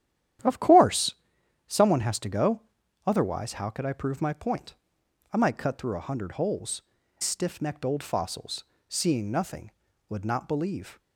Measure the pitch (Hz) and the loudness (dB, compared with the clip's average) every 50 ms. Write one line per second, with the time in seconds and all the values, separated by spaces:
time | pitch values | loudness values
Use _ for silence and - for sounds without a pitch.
0 | _ _ _ _ _ _ _ _ - 262 - - - - 330 359 - 208 - - | _ _ _ _ _ _ _ _ 0 0 0 2 8 10 10 10 10 8 4 -2
1 | - - - _ _ _ _ _ _ _ _ _ _ _ - - 208 214 165 135 | -2 -4 -6 _ _ _ _ _ _ _ _ _ _ _ 4 4 6 6 6 2
2 | 104 117 107 - - 101 92 101 131 202 226 214 _ _ _ _ _ _ _ _ | 2 -2 -4 -4 -6 -4 0 2 2 2 2 0 _ _ _ _ _ _ _ _
3 | _ 247 208 208 127 92 82 - 107 - - - 101 110 - - 135 135 135 - | _ 0 2 2 0 0 -2 -4 -6 -8 -8 -8 -8 -6 -6 -6 -6 -6 -6 -4
4 | - 135 135 - 156 151 151 _ - 240 233 - - - - _ _ _ _ _ | -4 -4 -2 -2 -2 -4 -4 _ -4 -4 -4 -4 -6 -14 -20 _ _ _ _ _
5 | _ _ _ _ _ _ - 214 233 165 117 - - 143 127 - - 123 98 85 | _ _ _ _ _ _ 0 2 2 2 0 -2 -4 -6 -6 -4 -6 -4 -4 -4
6 | - - 139 123 101 87 - - 165 208 180 - 104 - - - _ _ _ _ | -4 -6 -6 -6 -6 -8 -4 -4 -2 -2 -2 -6 -6 -10 -10 -12 _ _ _ _
7 | _ _ _ _ - - - - 180 175 - - 156 151 143 - - 127 143 143 | _ _ _ _ -6 -6 -4 -4 -6 -6 -4 -6 -6 -6 -6 -4 -4 -4 -4 -4
8 | - - - 98 85 - - - - - - - - _ _ _ _ _ - - | -4 -4 -2 -2 -2 -4 -8 -14 -10 -12 -12 -12 -12 _ _ _ _ _ -6 -2
9 | - 180 147 120 104 101 113 160 190 - - - - 107 _ _ _ _ _ _ | 0 0 0 0 -2 -2 -2 -2 -2 -4 -10 -14 -16 -18 _ _ _ _ _ _
10 | _ _ 107 104 92 110 120 127 - - 156 147 165 196 180 104 - - - _ | _ _ -8 -6 -2 -2 -2 -2 -2 -4 -4 -4 -2 -4 -6 -8 -10 -14 -20 _
11 | _ _ _ | _ _ _